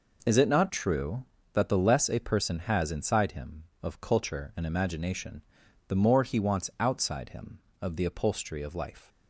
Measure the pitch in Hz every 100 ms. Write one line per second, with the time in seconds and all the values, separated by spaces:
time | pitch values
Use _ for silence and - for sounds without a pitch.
0 | _ _ - 110 - 143 180 - 101 73
1 | 71 120 - _ _ - 98 98 95 135
2 | - 120 - 107 - 85 95 104 78 78
3 | - 110 101 - 67 78 - _ 85 -
4 | - 113 - 71 71 - 82 85 95 80
5 | 87 95 - 71 _ _ _ _ _ 95
6 | 107 131 123 117 101 98 - - 120 -
7 | - 71 - - - 87 _ _ 95 80
8 | 87 - 110 - - 78 73 85 73 -
9 | - _